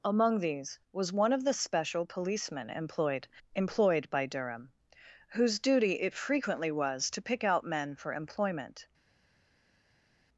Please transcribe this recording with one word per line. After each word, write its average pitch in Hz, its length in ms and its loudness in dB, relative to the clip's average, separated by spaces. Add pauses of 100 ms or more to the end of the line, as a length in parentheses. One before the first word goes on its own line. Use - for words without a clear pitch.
Among 220 360 4
these 147 400 -4 (120)
was 185 220 -2
one 208 180 4
of 262 120 2
the - 100 2
special 170 540 -2
policemen 180 640 -4
employed 151 560 -2 (260)
employed 185 560 2
by 139 160 0
Durham, 127 480 -8 (600)
whose 220 260 2
duty 220 420 4
it 180 140 0
frequently 175 580 -2
was 139 380 -2
to 202 120 -6
pick 233 220 -4
out 185 220 2
men 147 300 -2
for 139 180 -6
employment. 156 760 -4 (1500)